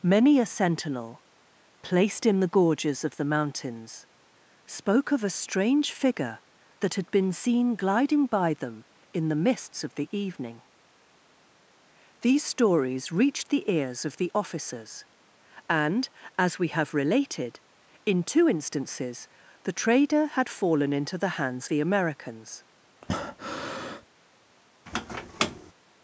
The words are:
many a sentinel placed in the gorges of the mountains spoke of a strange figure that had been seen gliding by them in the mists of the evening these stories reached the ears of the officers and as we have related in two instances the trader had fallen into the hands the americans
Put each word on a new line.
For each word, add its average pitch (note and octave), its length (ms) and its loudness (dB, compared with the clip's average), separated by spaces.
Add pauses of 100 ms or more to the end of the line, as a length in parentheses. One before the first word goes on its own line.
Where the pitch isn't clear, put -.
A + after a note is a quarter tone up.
many A#3 360 6
a A#3 80 2
sentinel C#3+ 760 -4 (600)
placed F#3 420 2
in G3+ 140 4
the F#3+ 80 2
gorges D#3+ 560 2
of D3+ 140 -4
the D3 80 -2
mountains C#3+ 840 -4 (580)
spoke - 460 2
of C4 120 2
a G3+ 60 0
strange B3 640 0
figure C#3 480 -2 (400)
that - 160 -2
had F#3+ 160 -4
been F#3+ 200 2
seen A#3+ 440 0
gliding B3+ 500 2
by F3+ 300 2
them A2+ 280 -12 (300)
in D#3+ 140 0
the D#3 80 0
mists - 480 -2
of D#3 100 -10
the C#3+ 160 -6
evening C#3+ 540 -8 (1600)
these C4 220 4
stories C3+ 680 0
reached B3 380 0
the - 200 0
ears C3+ 340 -2
of D3 140 -6
the F3 160 -4
officers - 720 -6 (640)
and E3+ 400 2 (260)
as F3+ 220 2
we E3+ 120 0
have D#3 260 -2
related D#3 640 0 (440)
in F3+ 200 2
two E4 260 4
instances C#3 800 -4 (380)
the F3+ 80 -4
trader C#4+ 600 2
had B3+ 160 0
fallen C#3+ 440 0
into D3 260 -4
the F3+ 180 -2
hands B2+ 320 -4
the D3 120 0
americans D3+ 840 -4 (3500)